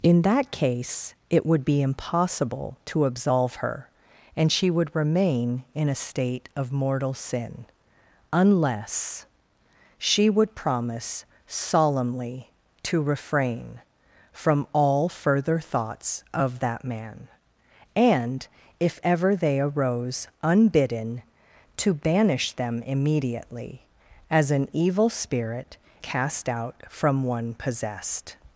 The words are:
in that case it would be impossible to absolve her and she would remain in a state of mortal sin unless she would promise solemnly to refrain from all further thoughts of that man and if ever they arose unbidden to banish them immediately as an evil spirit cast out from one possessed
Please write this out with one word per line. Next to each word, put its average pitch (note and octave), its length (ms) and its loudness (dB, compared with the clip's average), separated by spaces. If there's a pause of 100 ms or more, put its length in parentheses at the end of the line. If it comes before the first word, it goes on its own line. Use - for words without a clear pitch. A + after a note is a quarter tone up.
in F3 200 6
that A#3+ 280 2
case - 600 -4 (160)
it E3+ 160 4
would D#3 180 2
be C#3+ 180 2
impossible C3+ 960 -2 (100)
to D3+ 180 2
absolve B2+ 500 0
her A#2+ 320 -6 (480)
and D#3+ 160 2
she - 180 2
would E3 260 0
remain D#3 680 0 (120)
in D3+ 140 0
a C#3 60 0
state B2+ 600 -6
of C3 160 -4
mortal C3+ 420 -2
sin A#2+ 520 -8 (680)
unless D#3+ 920 2 (760)
she - 280 2
would G#3+ 280 2
promise A#2+ 680 -4 (220)
solemnly B2+ 1000 0 (340)
to E3 200 0
refrain B2 800 -2 (520)
from D3 400 2
all C#3+ 340 4
further D3 520 0
thoughts - 640 -6 (100)
of B2 260 -2
that A#2+ 260 -4
man A2+ 420 -10 (680)
and C3 520 2 (320)
if E3+ 240 0
ever F3 320 4
they D3+ 240 2
arose C3 680 -2 (140)
unbidden C#3 800 2 (560)
to G3+ 160 2
banish E3 600 2
them A#2+ 340 -4
immediately C3+ 920 -2 (500)
as D#3 180 4
an C#3 220 2
evil F#3 380 2
spirit A#2+ 680 -6 (220)
cast - 500 -4
out A#2 260 -4 (140)
from C3+ 340 0
one A#2 320 -2
possessed - 800 -8 (200)